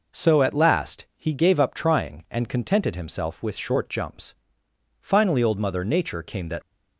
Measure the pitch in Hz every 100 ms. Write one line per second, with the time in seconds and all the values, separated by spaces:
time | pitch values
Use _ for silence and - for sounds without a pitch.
0 | _ - 165 156 131 143 160 92 - -
1 | - _ 156 139 170 156 139 - 165 147
2 | 78 78 - 117 120 123 113 208 127 87
3 | 82 - 82 - 110 - - 127 - -
4 | 80 - - _ _ _ _ _ _ _
5 | - 202 214 139 117 101 104 90 95 165
6 | 170 85 80 98 82 82 _ _ _